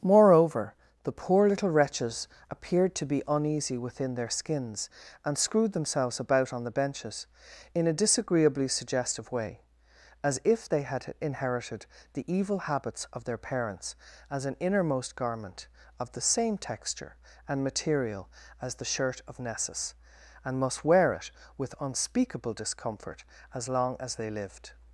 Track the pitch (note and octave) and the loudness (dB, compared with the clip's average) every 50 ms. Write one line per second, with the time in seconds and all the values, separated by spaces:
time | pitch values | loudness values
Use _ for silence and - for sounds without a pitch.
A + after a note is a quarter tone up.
0 | - F3+ G3 G#3+ G#3+ G3+ F3 D#3+ E3 D#3 - A#2 G2+ G2 _ _ _ _ _ _ | 4 8 8 10 10 12 10 10 8 6 2 -4 -4 -4 _ _ _ _ _ _
1 | _ C#3 - - - - F3+ G3 G#3 G#3 G3+ F#3+ G#3 F#3+ D#3 D3+ C#3+ C#3 - - | _ -8 -8 -6 0 2 4 6 6 4 4 2 0 4 4 4 4 4 2 -4
2 | C#3 A#2 A2+ - - _ - - - _ - _ - - F3+ F3+ F#3 F3+ - - | -4 -4 -4 -8 -10 _ -16 -20 -16 _ -16 _ -4 0 2 4 4 2 0 -4
3 | D3+ C3+ C#3+ C3+ - - D3 D3 D3+ D3+ D3+ D3+ C#3+ - C3 A#2+ A#2+ B2 - - | -4 -2 -2 -2 0 0 0 0 2 0 0 -2 -2 -2 -4 -4 -4 -8 -4 -4
4 | C3+ C3 B2+ B2 A#2+ A2 - - - - D#3 C#3+ B2+ A2+ G#2 - - - - - | -4 -4 -2 -4 -4 -4 -4 -6 -4 -2 -2 -2 -2 -6 -6 -8 -10 -10 -12 -20
5 | - - - - - D3 C#3+ - - - - A3 A3+ G#3+ G3+ E3+ D3+ - - D3 | -20 -20 -20 -8 -4 -4 -2 0 -2 2 2 2 2 2 0 -4 -4 -2 0 0
6 | B2+ B2 - - B2+ - C3+ C3 C3 - C3+ A#2+ A#2+ A#2+ A2 C#3+ C#3 C#3 C#3 - | 0 0 -2 -6 0 2 4 4 4 0 -4 -6 -6 -4 -2 -2 -2 -2 -4 -8
7 | - A2 - - - _ _ - - - - - - - _ E3+ E3 E3 D#3+ D3+ | -10 -10 -12 -12 -14 _ _ -20 -20 -20 -20 -20 -20 -4 _ 2 2 2 2 2
8 | G#3 G#3 - - G#3+ - F3+ E3 D#3 D3+ C3 C#3 C3+ B2+ - - C3 - - B2+ | 2 2 2 2 2 2 4 6 6 6 4 2 -2 -2 -2 -6 -4 -2 -2 -2
9 | B2 - - - A2+ - B2+ A#2+ A2 G2 - - _ _ _ _ _ _ _ - | -2 -2 -6 -8 -8 -6 -4 -4 -4 -4 -8 -12 _ _ _ _ _ _ _ -20
10 | - - - _ - C#3+ C3+ C3 _ G3+ A3+ A3 - - F3 D3 C#3 B2+ C#3 B2 | -20 -20 -14 _ -2 -2 -2 2 _ 2 2 2 0 -2 -2 -2 0 -2 -6 -6
11 | - - - _ - D3+ C3+ - C#3 B2+ B2 A#2+ - - A#2+ A2 - _ - - | -6 -8 -10 _ -6 -6 -4 -2 -2 -2 -2 -2 -4 -6 -12 -12 -12 _ -20 -20
12 | - _ _ C#3+ - - F3 F#3+ G3+ G3 G#3 F#3 - - D3 C3 - A#2 - - | -20 _ _ -8 -4 -2 -2 -2 0 0 -2 -4 -2 -2 -2 -2 -2 -6 -8 -8
13 | - - - B2 - - A#2+ - - - C3+ B2+ A#2 A2 G2 - - - - _ | -14 -10 -12 -10 -6 -6 -8 -8 -6 -4 -4 -2 -2 -4 -6 -8 -12 -14 -14 _
14 | - - - - - _ C#3+ C#3 C3 C#3 - _ F3 F3+ G3+ G3+ F3+ D#3 C3+ C3 | -20 -20 -20 -20 -12 _ -8 -6 -6 -6 -6 _ -2 0 2 2 2 2 0 -2
15 | B2+ - - - C3 A#2+ A#2 A2+ G#2+ F#2 F2+ - - - _ - - - _ - | -2 -6 -6 -4 -4 -4 -4 -4 -8 -12 -14 -16 -20 -20 _ -20 -20 -20 _ -10
16 | B2 A#2 - B2 - - - B3 A#3 A3+ G#3 F#3 - - A2+ - - - - - | -10 -8 -6 -4 -2 0 0 2 0 0 -2 -4 -6 -8 -10 -8 -8 -10 -10 -10
17 | - - - - - - - - - - C#3+ C#3 C3+ C3+ - - - D#3+ D3+ C#3+ | -12 -16 -16 -20 -20 -20 -20 -18 -8 -6 -4 -2 -2 -2 -4 -2 0 0 0 0
18 | B2+ A2 G#2 G2 F#2 - - - - - - _ - B2+ A#2+ - B2+ - - - | 0 -2 -4 -8 -12 -14 -20 -20 -20 -20 -14 _ -10 -10 -8 -8 -6 -6 -2 -2
19 | C3+ B2+ B2+ - - - B2 - B2+ A#2 G#2+ - - - - - - - - _ | -2 -2 -2 -6 -14 -16 -12 -10 -8 -8 -6 -6 -6 -6 -6 -8 -10 -10 -12 _
20 | - - - - - - - - - C3+ C3 C3 C3 B2+ - - - D3+ E3+ F#3 | -20 -20 -20 -20 -20 -20 -20 -10 -8 -4 -2 0 0 0 -2 -2 4 6 6 8
21 | F3 C3+ F#2+ E2+ - - _ - - - - - C3+ B2 - - D3 C3+ B2 - | 8 6 2 -2 -6 -14 _ -18 -20 -18 -8 -8 -8 -8 -6 -6 -6 -6 -4 -4
22 | - - - A#3+ B3+ - - C3 - A#2 G#2+ - G#2+ - - - - A#2+ G#2+ G2 | -6 -2 0 0 0 0 -2 -6 -6 -6 -6 -4 -6 -8 -8 -6 -6 -6 -6 -6
23 | - - D2 - - _ - - - - - C3 A#2 B2+ B2+ B2+ B2+ B2+ B2+ - | -10 -12 -14 -14 -18 _ -20 -20 -20 -12 -10 -8 -6 -2 0 0 0 0 -2 -6
24 | C3 A#2+ - - A2+ A2 G#2+ G#2+ G2+ F#2 - - - - - - - - | -8 -8 -6 -6 -6 -6 -4 -6 -6 -8 -12 -18 -20 -20 -20 -20 -20 -20